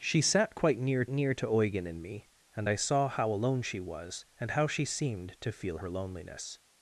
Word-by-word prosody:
She 165 - +4
sat 195 +8 +5
quite 150 -8 +3
near 130 -1 +2
near 135 -1 +2
to - - -3
Eugen 105 -5 +2
and 85 0 -9
me, 105 +4 -11 0.3
and 105 -1 -1
I 105 - +4
saw 140 +6 +3
how 115 -4 0
alone 125 +5 +1
she 115 -4 -4
was, 90 -1 -9 0.2
and 120 -2 -3
how 150 +1 +3
she 150 - 0
seemed 110 - -3
to - - -4
feel - - -6
her 95 - -8
loneliness. 95 -2 -8
115 Hz, 210 wpm, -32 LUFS, 95-135 Hz, 0.3 s, sat